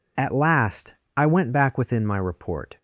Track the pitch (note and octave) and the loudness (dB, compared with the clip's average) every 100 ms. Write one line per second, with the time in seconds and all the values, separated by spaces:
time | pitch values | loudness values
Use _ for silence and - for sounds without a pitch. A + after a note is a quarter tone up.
0 | _ - C3+ C3+ D#3 D#3 A2 - - _ | _ -4 -2 0 2 2 0 -4 -14 _
1 | _ - D3+ E3+ C3 C#3+ C#3 - A#2+ A#2 | _ 0 2 2 2 2 0 0 -2 0
2 | G#2+ G2+ F#2 E2+ - D#2 - - | 0 -2 -4 -6 -8 -8 -8 -18